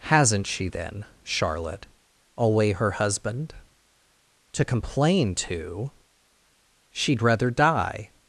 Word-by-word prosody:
"Hasn't 115 -11 +5
she 95 - -3
then, 105 +4 -8 0.2
Charlotte, 80 0 -3 0.5
alway 110 -2 +3
her 100 +2 0
husband?" 105 - -3 1.0
"To - - +1
complain 135 - +1
to? 85 -3 -5 1.0
She'd 135 -6 0
rather 120 +1 +3
die." 120 -6 +2
110 Hz, 95 wpm, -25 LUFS, 100-130 Hz, 1.0 s, Hasn't